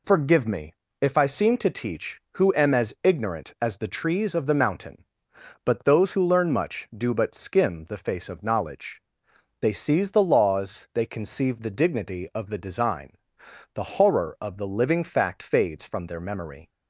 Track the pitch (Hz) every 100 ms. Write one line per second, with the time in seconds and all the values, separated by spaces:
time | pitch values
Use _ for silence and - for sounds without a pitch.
0 | - 190 139 165 113 90 76 _ _ _
1 | 139 156 143 - 214 240 190 - 110 80
2 | - - _ - 190 175 147 127 110 -
3 | 185 165 107 82 - _ 117 - 101 -
4 | 160 180 214 170 139 147 117 - - -
5 | _ _ _ - - - - 113 - 151
6 | 185 202 180 180 175 117 76 - - 104
7 | 120 113 110 - - 190 135 82 82 107
8 | - 90 - 87 104 113 80 69 - -
9 | _ _ _ _ _ _ 113 - - 156
10 | 196 214 185 131 101 98 98 - - 117
11 | 117 - 104 - 131 113 113 101 175 131
12 | 95 92 87 110 101 104 92 90 120 78
13 | 67 _ _ _ - - - - 95 -
14 | 202 123 80 - 104 95 101 101 131 170
15 | 170 135 95 - - 135 92 78 - 101
16 | 87 85 90 101 82 71 80 _